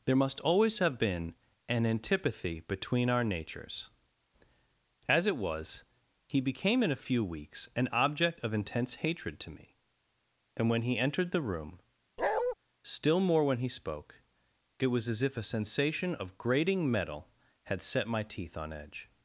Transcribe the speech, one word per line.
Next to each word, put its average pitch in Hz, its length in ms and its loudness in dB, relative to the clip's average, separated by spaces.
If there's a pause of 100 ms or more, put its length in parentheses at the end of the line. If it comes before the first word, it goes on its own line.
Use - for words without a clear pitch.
There 131 100 4
must 135 240 2
always 208 400 4
have 156 180 2
been 87 380 0 (320)
an 117 180 2
antipathy 113 760 0
between 123 480 0
our 123 140 2
natures. - 680 -4 (1160)
As 165 200 4
it 185 100 0
was, 80 460 -4 (440)
he 135 140 0
became 185 400 0
in 190 100 2
a - 140 -4
few 120 180 2
weeks 80 520 -6
an 123 160 2
object 147 500 2
of 110 140 -2
intense 110 420 -2
hatred 156 460 -4
to - 100 -10
me; - 240 -18 (800)
and 117 140 2
when 117 140 2
he 120 140 0
entered 147 360 0
the 175 80 0
room, 85 400 -6 (1040)
still 160 380 2
more 165 240 4
when 131 140 2
he 127 100 -2
spoke, - 540 -8 (560)
it 131 80 2
was 120 200 2
as 113 160 0
if 135 140 -2
a 110 160 -2
sensation 147 640 0
of 90 220 -10
grating 160 540 2
metal 82 380 -2 (360)
had 95 160 -2
set 113 280 0
my 110 140 0
teeth 95 340 -8
on 78 160 -6
edge. 76 340 -12 (180)